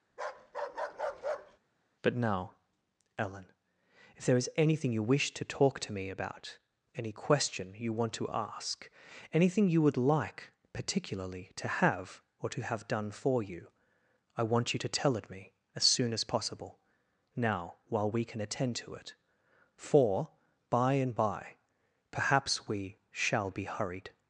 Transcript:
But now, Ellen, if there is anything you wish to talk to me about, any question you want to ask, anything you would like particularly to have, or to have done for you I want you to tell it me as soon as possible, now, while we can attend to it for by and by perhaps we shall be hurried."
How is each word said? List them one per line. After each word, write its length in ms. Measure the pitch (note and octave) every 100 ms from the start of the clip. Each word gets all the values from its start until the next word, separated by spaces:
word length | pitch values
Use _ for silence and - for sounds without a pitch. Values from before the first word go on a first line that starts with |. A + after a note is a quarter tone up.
| _ - - - - B4 - - - - - - C#5+ - - _ _ _ _ _
But 140 | B2
now, 380 | A#2+ A#2 F#2+ F#2 _ _ _ _ _ _ -
Ellen, 300 | G2+ F#2+ F2+ _ _ _ _ _ -
if 100 | -
there 120 | - B2+
is 120 | B2
anything 380 | - D#3 D#3 C3
you 100 | A2
wish 300 | G#2+ C#3 -
to 120 | -
talk 340 | A2 - C#3 -
to 120 | -
me 160 | G2+ F#2+
about, 480 | F#2+ F#2+ - - - _ _ _
any 160 | - A2
question 640 | G#2+ - C#3+ - - F#2 G2+
you 140 | A#2
want 220 | A2 A2+
to 160 | - A#2+
ask, 600 | A2+ G#2+ - - - - - - - -
anything 360 | D#3+ F3+ A3 G3
you 120 | E3
would 160 | D3 B2+
like 540 | B2+ D3+ G2 - - _ _
particularly 800 | A#2 - G3 - G2 F#2+ F#2 F2+ -
to 100 | A#2+
have, 540 | - F3 F#2 F#2 - _ _
or 100 | A#2+
to 120 | -
have 260 | A2+ A2+ -
done 240 | A2+ G#2
for 320 | G#2 C#3+ B2+
you 240 | G#2 E2+ - _ _ _ _ _ _ -
I 60 |
want 300 | A2+ A#2 A#2+
you 60 | B2+
to 80 | B2
tell 300 | - D3 A2
it 120 | -
me 220 | F#2+ G2 _ _
as 100 | -
soon 300 | - - A#2+
as 100 | A2
possible, 540 | - A2+ - - F#2+ - _ _ _ _ _ -
now, 400 | A#2 F#2+ E2+ - _
while 200 | A2+ G#2
we 160 | A#2
can 160 | A#2 A2+
attend 360 | G#2 - C3 A2+
to 180 | -
it 220 | - - - _ _ _ _ _ _
for 540 | - D3 A#2 F#2+ D#3 _ _ _ _
by 240 | A#2+ B2+
and 220 | C#3 B2+ A2+
by 400 | G#2+ F2 - - _ _ _ _ _
perhaps 560 | - - C#3 - - -
we 300 | G#2+ F#2+ - _
shall 400 | - - A#2+ G2
be 140 | F#2+
hurried." 460 | F#2+ - G2 F#2 - _